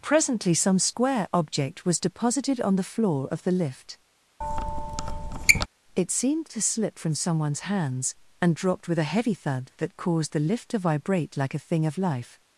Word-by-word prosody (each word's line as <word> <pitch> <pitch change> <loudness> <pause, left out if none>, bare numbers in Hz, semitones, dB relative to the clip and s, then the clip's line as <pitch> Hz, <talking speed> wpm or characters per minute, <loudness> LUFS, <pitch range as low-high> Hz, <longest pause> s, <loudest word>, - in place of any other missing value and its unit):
Presently 260 - +3
some 190 +4 +5
square 250 +7 +2
object 150 -4 -1
was 175 -3 +3
deposited 245 - 0
on 200 -2 +2
the 190 -1 -1
floor 165 - 0
of 165 - -6
the 185 - +1
lift. 170 -8 -3 2.0
It 185 -3 0
seemed 295 +5 +1
to 220 - -8
slip 205 -2 +1
from 160 -2 -2
someone's 150 -1 0
hands, 140 -10 -2 0.3
and 170 -3 +4
dropped 185 +1 -2
with 170 0 -1
a 155 -2 +1
heavy 230 +2 +1
thud 130 -5 -5
that 160 -2 -5
caused 165 -4 -1
the 160 - -1
lift 210 +11 -1
to 240 - 0
vibrate 165 -1 -1
like 135 0 -2
a 150 - -6
thing 160 -2 +1
of 155 +1 -3
life." 155 -11 -3
175 Hz, 170 wpm, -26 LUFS, 155-210 Hz, 2.0 s, some